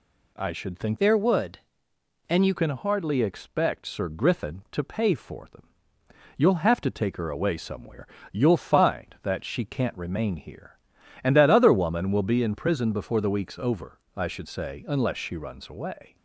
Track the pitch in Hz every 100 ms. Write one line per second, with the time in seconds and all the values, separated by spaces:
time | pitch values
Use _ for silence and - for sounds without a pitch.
0 | _ _ _ - 95 85 98 87 107 110
1 | 202 214 220 180 90 - _ _ _ _
2 | _ _ _ 180 190 185 160 131 202 202
3 | 160 139 107 - - - 160 - - -
4 | 87 80 143 180 76 90 _ - 139 -
5 | 226 143 - 57 - - _ _ _ _
6 | _ _ - - 156 180 180 240 131 -
7 | 104 - 82 73 101 101 - 64 60 -
8 | - - - 104 147 - - 160 165 64
9 | - - 101 92 - - 107 - 127 -
10 | 87 98 110 85 - - - _ _ _
11 | - - 131 143 143 214 226 107 85 85
12 | 95 104 98 120 117 104 165 160 113 104
13 | - 113 101 101 92 - 127 98 - _
14 | _ - 87 - 80 - 76 71 202 143
15 | 107 - - 85 71 65 - 80 165 -
16 | - _